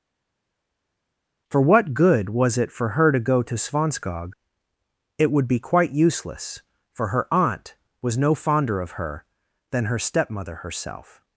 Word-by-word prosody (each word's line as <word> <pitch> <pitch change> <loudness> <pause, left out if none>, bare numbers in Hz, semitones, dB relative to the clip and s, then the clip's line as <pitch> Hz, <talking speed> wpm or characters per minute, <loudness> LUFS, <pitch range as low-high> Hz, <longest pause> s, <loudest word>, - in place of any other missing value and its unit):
For 140 - +3
what 180 - +5
good 140 - +4
was 125 +1 +1
it 120 - -1
for 115 -2 -3
her 160 +5 +4
to 130 - +2
go 125 +2 +2
to 120 - -8
Svanskog? 110 - -3 0.9
It 155 -1 +3
would 145 -3 +2
be 125 -1 0
quite 175 +4 +2
useless, 155 -1 -1 0.3
for - - -4
her - - -2
aunt - - 0 0.3
was 120 -2 -2
no 145 +3 +3
fonder 150 -9 0
of 90 -3 -7
her - - -8 0.5
than 125 -3 -1
her 115 +1 -2
stepmother 100 -5 -3
herself. - - -10
130 Hz, 150 wpm, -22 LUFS, 115-150 Hz, 0.9 s, what